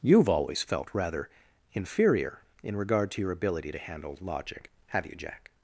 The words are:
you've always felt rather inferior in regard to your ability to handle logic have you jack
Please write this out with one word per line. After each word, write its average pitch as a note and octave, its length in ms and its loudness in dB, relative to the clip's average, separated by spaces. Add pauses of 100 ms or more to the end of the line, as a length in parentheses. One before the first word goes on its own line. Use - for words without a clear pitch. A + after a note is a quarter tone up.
you've D#3 280 8
always D2+ 340 0
felt - 300 -4
rather E2 360 -2 (440)
inferior G2+ 720 2 (200)
in G#2 120 -4
regard G2+ 360 0
to A2 100 -6
your F#2 100 -2
ability E2+ 400 -2
to D2+ 60 -8
handle D2 420 -10
logic E2 500 -8 (180)
have F#2 180 -2
you - 100 -14
jack - 340 -12 (140)